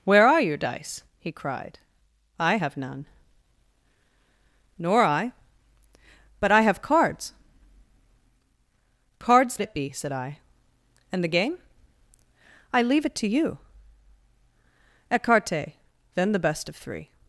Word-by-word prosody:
'Where 205 +3 +8
are 320 +5 +6
your 150 - -1
dice?' - - -7 0.2
he - - -9
cried. - - -9 0.6
'I 165 +6 +3
have 145 -10 -4
none.' 135 +1 -10 1.7
'Nor 200 +8 +3
I. 215 +7 +1 1.1
But 200 -1 +1
I 215 +1 +8
have 205 -4 +2
cards.' 320 +3 +1 1.9
'Cards 245 -1 +4
it 205 - -6
be,' 140 -2 -5
said 135 +1 -8
I. 135 +3 -8 0.7
'And 185 -1 -2
the 170 - -1
game?' 195 - 0 1.1
'I 245 -1 +4
leave 285 +6 +2
it 310 - -3
to 215 - -2
you.' 290 +9 -1 1.5
'Écarté, 215 -11 +1 0.4
then 185 +4 0
the 200 - +1
best 160 -3 -2
of - - -15
three.' - - -13
200 Hz, 120 wpm, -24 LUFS, 155-240 Hz, 1.9 s, Where